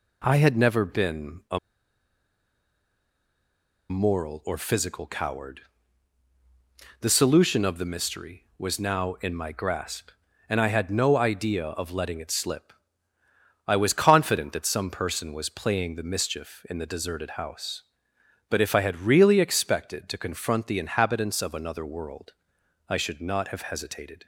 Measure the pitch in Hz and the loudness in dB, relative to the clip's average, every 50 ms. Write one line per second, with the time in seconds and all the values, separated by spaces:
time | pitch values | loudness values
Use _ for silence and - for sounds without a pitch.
0 | _ _ _ _ - 123 139 143 151 151 123 113 120 120 110 117 104 87 - 113 | _ _ _ _ 2 4 4 6 6 6 6 6 4 6 6 4 0 0 0 0
1 | 98 87 78 78 76 73 80 87 _ _ 92 90 _ _ _ _ _ _ _ _ | 0 0 -2 -6 -8 -10 -12 -16 _ _ -6 -6 _ _ _ _ _ _ _ _
2 | _ _ _ _ _ _ _ _ _ _ _ _ _ _ _ _ _ _ _ _ | _ _ _ _ _ _ _ _ _ _ _ _ _ _ _ _ _ _ _ _
3 | _ _ _ _ _ _ _ _ _ _ _ _ _ _ _ _ _ _ 92 95 | _ _ _ _ _ _ _ _ _ _ _ _ _ _ _ _ _ _ 0 2
4 | 101 104 98 92 82 76 73 78 _ - 87 78 - - 120 104 - 92 - - | 4 4 4 2 0 -4 -8 -8 _ -6 -6 -6 0 0 0 0 0 -4 -6 -10
5 | 82 - - - 87 73 65 69 69 67 65 - - _ _ _ _ _ _ _ | -12 -10 -6 -4 -4 -4 -4 -8 -12 -14 -16 -18 -20 _ _ _ _ _ _ _
6 | _ _ _ _ _ _ _ _ _ _ _ _ _ _ _ - - - - _ | _ _ _ _ _ _ _ _ _ _ _ _ _ _ _ -20 -20 -20 -16 _
7 | - 113 - - 143 131 143 175 180 - - 117 101 95 85 85 92 87 87 85 | -2 0 4 4 6 6 8 6 6 6 2 0 0 0 -2 -2 -6 -6 -4 -4
8 | - - - - 87 82 90 - _ _ _ _ 95 95 - - 101 101 98 92 | -6 -6 -6 -10 -14 -16 -18 -20 _ _ _ _ -6 -6 -4 -2 -2 -2 -2 -2
9 | 92 92 90 - - 92 87 85 80 78 78 - 98 95 87 73 - - - - | -2 -4 -4 -6 -6 -6 -6 -6 -8 -8 -8 -4 -4 -4 -4 -4 -6 -10 -12 -14
10 | _ - _ _ _ _ _ _ _ _ 110 113 110 107 107 113 98 85 101 113 | _ -20 _ _ _ _ _ _ _ _ 2 2 2 2 2 0 0 0 0 2
11 | 127 143 143 127 120 113 107 92 107 107 104 90 80 78 - - 90 87 90 92 | 4 4 4 4 4 0 0 0 -2 -2 -2 -2 -4 -4 -6 -6 -8 -4 -4 -4
12 | 90 87 85 80 80 - - - - 90 80 73 _ _ - _ _ _ _ _ | -4 -4 -6 -10 -8 -6 -6 -4 -4 -4 -6 -8 _ _ -20 _ _ _ _ _
13 | _ _ _ _ _ _ _ _ _ _ _ _ _ - 104 98 104 98 - - | _ _ _ _ _ _ _ _ _ _ _ _ _ 0 2 4 4 2 2 6
14 | - 160 156 160 151 - 113 85 76 71 - 78 - - - 107 98 92 - - | 8 8 8 8 8 2 0 0 0 -4 -6 -6 -4 -2 -2 -2 -2 -4 -4 -4
15 | 92 90 - - 85 78 73 78 76 - _ - - 113 101 95 90 85 80 82 | -4 -4 -4 -6 -8 -8 -8 -8 -8 -8 _ -4 -2 0 0 0 -2 -4 -6 -6
16 | 80 85 95 95 - - - 73 73 - - - - - 90 85 80 78 92 85 | -6 -4 -4 -4 -4 -4 -6 -10 -10 -14 -20 -20 -12 -8 -6 -6 -6 -6 -6 -6
17 | 76 87 85 76 78 - - - 82 73 - - - - - - _ _ _ _ | -6 -6 -6 -6 -8 -10 -8 -10 -10 -10 -10 -10 -10 -10 -10 -12 _ _ _ _
18 | _ _ _ _ _ _ _ _ _ _ 113 104 107 - - 104 95 101 87 85 | _ _ _ _ _ _ _ _ _ _ 2 2 2 4 4 2 2 2 -4 -2
19 | 92 107 131 170 196 202 202 196 170 - - - - - 101 85 - - - 82 | 2 4 6 8 8 8 6 4 2 2 0 -2 0 0 -2 -2 -2 -8 -12 -12
20 | - - - - - 87 85 - - - 117 110 110 - 107 95 80 - - - | -10 -10 -10 -8 -8 -8 -8 -6 -2 0 0 0 0 -2 -4 -4 -4 -2 2 2
21 | 113 110 120 110 110 104 - - 101 85 82 78 80 82 78 82 80 73 78 85 | 2 2 2 -2 -2 -4 -4 -4 -6 -6 -6 -6 -6 -6 -6 -6 -8 -8 -8 -8
22 | 80 73 67 - - - _ _ _ _ _ _ _ _ _ _ _ _ 101 90 | -8 -10 -12 -14 -18 -20 _ _ _ _ _ _ _ _ _ _ _ _ -2 -2
23 | - - 82 76 85 87 98 98 95 - - 95 - - 85 78 76 71 - - | -2 -4 -6 -8 -6 -4 -2 -4 -4 -4 -8 -10 -10 -10 -10 -10 -10 -12 -12 -14
24 | 73 71 76 - - | -14 -16 -18 -20 -20